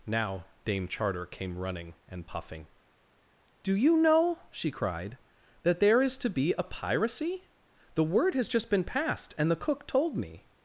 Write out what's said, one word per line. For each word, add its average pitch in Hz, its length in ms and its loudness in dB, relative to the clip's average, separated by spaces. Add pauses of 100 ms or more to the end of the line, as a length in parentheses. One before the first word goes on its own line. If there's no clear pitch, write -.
Now 104 420 -4 (180)
Dame 98 220 0
Charter 90 380 -2
came 90 320 -8
running 90 380 -6 (120)
and 87 200 -10
puffing. 80 420 -10 (960)
"Do 190 120 2
you 294 220 4
know," 320 440 4 (100)
she - 200 -4
cried, 95 460 -4 (460)
"that 175 160 2
there 220 220 6
is 262 180 0
to 247 100 -2
be 160 240 0
a 175 100 -2
piracy? 240 840 -2 (460)
The 160 100 2
word 226 300 2
has 262 140 0
just - 220 0
been 190 140 2
passed - 540 -4
and 160 120 2
the 165 60 4
cook - 320 -2
told 277 300 0
me. 82 300 -8 (160)